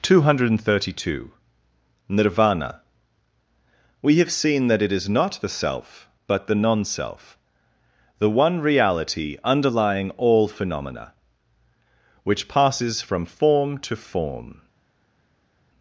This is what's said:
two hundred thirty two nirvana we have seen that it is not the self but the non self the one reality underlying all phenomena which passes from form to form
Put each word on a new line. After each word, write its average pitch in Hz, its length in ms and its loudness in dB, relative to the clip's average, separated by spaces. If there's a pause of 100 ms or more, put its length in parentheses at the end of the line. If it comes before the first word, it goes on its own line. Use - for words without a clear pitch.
two 185 200 6
hundred 127 380 2
thirty 101 460 -2
two 67 240 -6 (800)
nirvana 101 720 0 (1200)
we 147 160 4
have 170 140 0
seen 143 360 0
that 110 140 2
it 101 100 0
is 98 160 -4
not 139 340 0
the 101 80 -6
self - 600 -8 (160)
but 98 220 -2
the 107 80 0
non 107 280 2
self - 540 -10 (800)
the 107 120 2
one 156 320 2
reality 90 840 0
underlying 113 760 0
all 113 300 4
phenomena 71 680 -8 (1080)
which 104 240 -2
passes 131 540 0
from 87 240 -4
form 143 540 0
to 117 180 -8
form 62 640 -8 (1200)